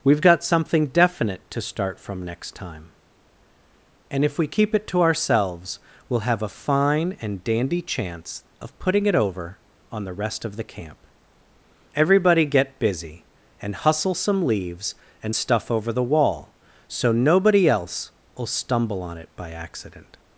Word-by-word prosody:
We've 145 +2 +5
got 170 -1 +7
something 165 -2 +2
definite 155 - +1
to - - -5
start 95 -1 -4
from 95 -3 -9
next 85 0 -10
time; 80 -4 -13 1.2
and 140 +1 +1
if 145 +1 -3
we 160 - +2
keep 215 +8 +1
it 215 0 0
to 180 -1 +2
ourselves, 115 - +1 0.3
we'll 120 -3 -1
have 120 -3 0
a 110 - -3
fine 145 - 0
and 100 -5 -6
dandy 130 - -1
chance 85 - -6 0.2
of - - -15
putting 200 +2 +1
it 205 - +3
over 95 - -1 0.3
on 105 -3 -6
the 95 -1 -8
rest 110 +3 -5
of 110 -2 -8
the 115 - -4
camp. 80 -7 -16 0.9
Everybody 170 +1 +5
get 135 -2 +1
busy 85 - -3 0.3
and 100 -1 -6
hustle 155 - +1
some 195 -2 0
leaves 95 -4 -3 0.3
and 110 0 -4
stuff 115 -1 0
over 115 -1 -1
the 125 +1 -1
wall 140 - +1 0.3
so 120 - 0
nobody 180 - +5
else'll 100 -10 -4
stumble 115 -6 -1
on 85 -1 -9
it 80 - -16
by 85 -2 -11
accident." 85 +1 -13
120 Hz, 155 wpm, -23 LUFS, 95-160 Hz, 1.2 s, got